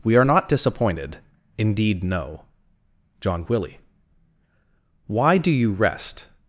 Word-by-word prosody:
We 115 +1 +2
are 125 +1 +8
not 145 - +3
disappointed 120 - -1 0.4
Indeed 110 -3 0
no. 90 -2 -5 0.7
John 85 -3 -3
Quilly. 110 +2 -4 1.3
Why 145 - +4
do 175 -1 +1
you 120 -7 +2
rest. - - -2
110 Hz, 110 wpm, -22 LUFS, 95-130 Hz, 1.3 s, are